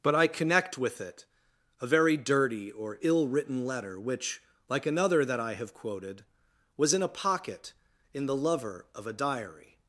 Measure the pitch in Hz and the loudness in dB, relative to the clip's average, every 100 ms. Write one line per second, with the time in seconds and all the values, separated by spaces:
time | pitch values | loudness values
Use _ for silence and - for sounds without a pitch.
0 | 151 151 160 - 160 180 180 - 123 - | 4 4 4 2 4 4 4 -2 -4 -2
1 | 90 - - _ _ _ _ _ 123 160 | -12 -12 -20 _ _ _ _ _ 2 4
2 | 160 151 123 139 131 110 101 107 107 104 | 4 2 2 2 2 -2 -8 -8 -10 -2
3 | 165 165 139 139 139 127 127 127 101 95 | 2 2 2 0 -2 -4 -2 -4 -6 -6
4 | 117 123 - - _ _ _ 139 151 156 | -4 -4 -4 -8 _ _ _ -2 0 2
5 | 190 165 131 123 113 101 110 - 117 98 | 4 4 2 -2 -4 -6 -10 -10 -8 -8
6 | 95 98 - _ _ _ _ - 147 190 | -10 -14 -18 _ _ _ _ 0 2 2
7 | 180 - 196 185 - 92 - _ _ _ | 0 -2 -2 -2 -4 -14 -16 _ _ _
8 | _ 139 139 135 156 160 110 90 - - | _ -6 -2 0 0 0 -4 -10 -16 -12
9 | 107 110 139 131 98 78 - _ | -10 -4 -2 -2 -8 -14 -20 _